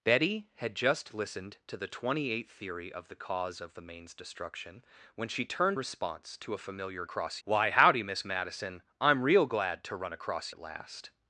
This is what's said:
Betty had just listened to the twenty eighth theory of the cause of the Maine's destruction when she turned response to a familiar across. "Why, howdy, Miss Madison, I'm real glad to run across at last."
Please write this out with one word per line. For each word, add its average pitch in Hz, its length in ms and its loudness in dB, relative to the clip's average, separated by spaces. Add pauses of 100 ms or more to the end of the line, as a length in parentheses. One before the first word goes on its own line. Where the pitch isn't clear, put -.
Betty 165 520 4
had 110 200 -4
just - 380 2
listened 101 440 -6 (100)
to - 100 -8
the 95 100 -6
twenty 135 440 -2
eighth 113 180 -4
theory 87 420 -8
of 90 160 -10
the 95 80 -14
cause 92 460 -4
of 85 140 -12
the 90 60 -12
Maine's 85 340 -14
destruction 87 680 -10 (320)
when 113 120 -4
she 117 180 -2
turned 190 340 2
response - 600 -6
to - 160 -4
a 98 40 -4
familiar 95 460 -6
across. - 420 -4
"Why, 107 260 4
howdy, 131 320 8
Miss 98 220 -4
Madison, 92 580 -4 (180)
I'm 139 220 6
real 156 240 6
glad 95 380 0
to 104 120 -6
run 90 180 -6
across 82 400 -4
at - 100 -16
last." - 500 -12 (200)